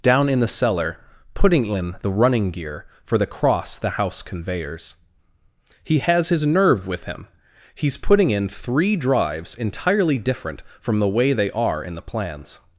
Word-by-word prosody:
"Down 135 +3 +5
in 130 -2 +2
the 120 - +2
cellar - - 0 0.3
putting 170 - +3
in 95 -4 -4
the 100 - -3
running 110 -1 +3
gear 80 -4 -9 0.2
for - - +1
the - - +1
'cross - - -1
the - - -4
house - - -2
conveyors. 85 -2 -7 0.9
He 155 - +2
has 170 +3 +2
his 160 -3 +2
nerve 150 - +4
with 90 -1 -5
him. - - -10 0.5
He's 140 -2 -2
putting 205 -4 +4
in 100 -1 0
three 150 - 0
drives 90 - 0
entirely 155 - +1
different 100 - -4 0.2
from 105 -2 -1
the 100 - +2
way 120 +7 +2
they 105 -4 0
are 115 +1 -2
in 90 - -9
the 85 - -10
plans. 85 - -7
115 Hz, 170 wpm, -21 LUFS, 95-145 Hz, 0.9 s, Down